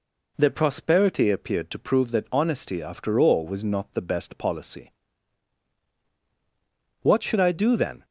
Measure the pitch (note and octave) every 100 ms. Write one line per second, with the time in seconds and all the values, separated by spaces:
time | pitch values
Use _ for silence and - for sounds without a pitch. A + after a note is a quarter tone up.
0 | _ _ _ - C#3 - D3+ - - F3
1 | G3+ - G#2+ G2 - F#2+ D#2+ - - C3
2 | B2 A#2 - C#3 E3 C#3 - F2+ D2+ -
3 | - G#2+ D#3+ F#2 D#2+ G2 G#2+ G2+ - -
4 | F2 F2 - - G2+ E2 - - - _
5 | _ _ _ _ _ _ _ _ _ _
6 | _ _ _ _ _ _ _ _ _ _
7 | C#3 G#3 - G3+ F3+ D#3+ A3 A3 F2+ B1
8 | _